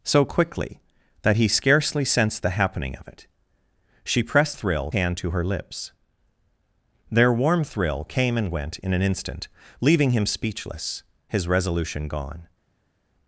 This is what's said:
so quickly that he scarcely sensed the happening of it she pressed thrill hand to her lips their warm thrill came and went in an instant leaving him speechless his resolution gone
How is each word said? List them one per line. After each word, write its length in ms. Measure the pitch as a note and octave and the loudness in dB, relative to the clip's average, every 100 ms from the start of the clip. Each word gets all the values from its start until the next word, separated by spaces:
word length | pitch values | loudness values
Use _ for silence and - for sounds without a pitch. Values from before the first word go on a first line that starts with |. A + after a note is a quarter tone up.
so 220 | - D3 | 4 2
quickly 560 | C3+ - E3+ - - - _ _ _ _ | 4 0 0 -2 -8 -10 _ _ _ _
that 160 | A2 G#2+ | 2 4
he 100 | A2 | 2
scarcely 560 | - C3+ D3 C#3+ D3 | 2 4 2 2 -2
sensed 380 | C3 - G#2+ - | 0 2 0 0
the 100 | F2+ | -4
happening 440 | F#2 F#2+ - C2+ | 0 -2 -2 -6
of 120 | - - | -8 -16
it 200 | - - _ _ _ _ _ _ _ | -20 -20 _ _ _ _ _ _ _
she 200 | - B2+ | -2 -2
pressed 340 | A2+ C#3+ D3+ | 2 2 2
thrill 400 | - G2+ D2+ C#2 | -2 -2 -2 -2
hand 260 | G#2+ F2+ F2 | -2 0 -2
to 140 | F2 | -2
her 160 | F2+ F2 | -2 -2
lips 480 | G2 - - - _ _ _ _ _ _ _ _ _ _ _ _ | -4 -6 -14 -14 _ _ _ _ _ _ _ _ _ _ _ _
their 220 | A2 B2 | 4 4
warm 320 | A#2 C#3+ F3 | 4 2 2
thrill 400 | D3+ A2 E2 C#2 | 0 -2 -2 -2
came 320 | D#2 B2+ B2+ A#2+ | -4 -2 0 0
and 160 | G2+ | -2
went 260 | E2 D2 - | -4 -6 -6
in 120 | F#2+ | -2
an 100 | F#2 | 0
instant 460 | G2 F#2 - C#2 - _ - - | 2 0 -6 -10 -14 _ -20 -2
leaving 300 | B2+ E3 C#3 | 2 4 4
him 160 | B2 G2 | 2 0
speechless 760 | - A2 - - D#2+ - - _ _ _ | -2 -6 -6 -10 -10 -10 -12 _ _ _
his 180 | G#2 F2 | -2 2
resolution 640 | F2+ F2+ E2+ D#2+ D2+ D2+ | 2 2 0 -2 -4 -6
gone 400 | D2+ C#2 D#2 E2 _ _ _ _ _ _ _ | -6 -8 -12 -16 _ _ _ _ _ _ _